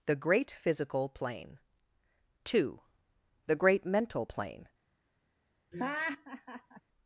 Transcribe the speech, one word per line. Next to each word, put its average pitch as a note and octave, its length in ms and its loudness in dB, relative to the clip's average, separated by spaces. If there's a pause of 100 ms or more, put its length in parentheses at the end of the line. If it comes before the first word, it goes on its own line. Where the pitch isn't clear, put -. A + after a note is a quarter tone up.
The D3+ 80 2
Great E3+ 340 2
Physical C#3 600 -2
Plane. A2+ 500 -10 (840)
Two. C#3 380 2 (640)
The D#3 100 2
Great F#3+ 300 4
Mental G3 400 2
Plane. F2+ 460 -8 (2250)